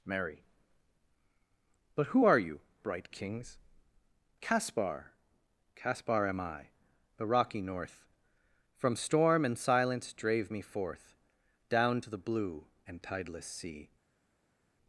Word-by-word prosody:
MARY 95 Hz, 0 st, -4 dB, 1.5 s
But 150 Hz, -1 st, +1 dB
who 255 Hz, -2 st, +6 dB
are 210 Hz, -, +10 dB
you, 75 Hz, -5 st, -6 dB, 0.2 s
bright -, -, -6 dB
kings? 110 Hz, +5 st, -9 dB, 0.8 s
CASPAR -, -, -1 dB, 0.6 s
Caspar 110 Hz, -3 st, 0 dB
am 95 Hz, -1 st, -3 dB
I: 80 Hz, -6 st, -8 dB, 0.5 s
the 110 Hz, -, -4 dB
rocky 120 Hz, -1 st, +2 dB
North 95 Hz, -3 st, -8 dB, 0.7 s
From 130 Hz, -3 st, +1 dB
storm 160 Hz, +7 st, +5 dB
and 120 Hz, -4 st, 0 dB
silence 125 Hz, -1 st, +2 dB
drave 110 Hz, -2 st, 0 dB
me 105 Hz, -2 st, -6 dB
forth -, -, -8 dB, 0.5 s
Down 120 Hz, +1 st, +4 dB
to 115 Hz, -, -15 dB
the 110 Hz, -, -6 dB
blue 90 Hz, -8 st, -4 dB, 0.2 s
and 85 Hz, 0 st, -14 dB
tideless 85 Hz, -3 st, -7 dB
sea. 75 Hz, -4 st, -10 dB
110 Hz, 115 wpm, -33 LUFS, 90-120 Hz, 1.5 s, are